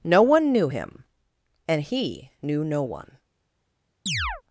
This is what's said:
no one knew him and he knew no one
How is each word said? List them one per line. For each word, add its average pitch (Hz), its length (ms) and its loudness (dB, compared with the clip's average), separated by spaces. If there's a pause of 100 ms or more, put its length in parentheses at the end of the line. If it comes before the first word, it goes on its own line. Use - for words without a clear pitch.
no 175 200 6
one 302 280 4
knew 196 180 2
him 127 360 -10 (640)
and 156 140 -2
he 147 500 -6 (140)
knew 147 200 -2
no 147 200 -4
one 107 360 -10 (1300)